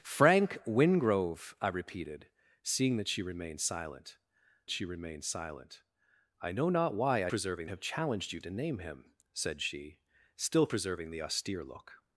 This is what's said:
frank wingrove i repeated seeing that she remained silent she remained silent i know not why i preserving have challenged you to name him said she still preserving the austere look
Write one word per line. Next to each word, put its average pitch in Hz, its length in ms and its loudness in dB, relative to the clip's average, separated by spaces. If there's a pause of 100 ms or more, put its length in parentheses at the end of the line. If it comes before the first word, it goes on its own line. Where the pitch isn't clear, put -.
frank 190 600 6
wingrove 110 960 4
i 104 80 0
repeated 85 600 -6 (340)
seeing 131 340 2
that 101 100 -2
she - 140 -2
remained 87 400 -6
silent 80 560 -6 (520)
she - 140 -4
remained 85 420 -8
silent 78 580 -8 (580)
i 87 120 -4
know 139 160 0
not 170 260 2
why 117 300 2
i 90 60 0
preserving 90 440 -2
have 95 100 -8
challenged 139 540 -2
you 85 80 -8
to 87 100 -10
name 123 280 -4
him 73 340 -12 (200)
said 73 280 -4
she 73 380 -8 (360)
still - 320 4
preserving 90 440 -2
the 80 100 -6
austere 82 420 -4
look - 400 -16 (140)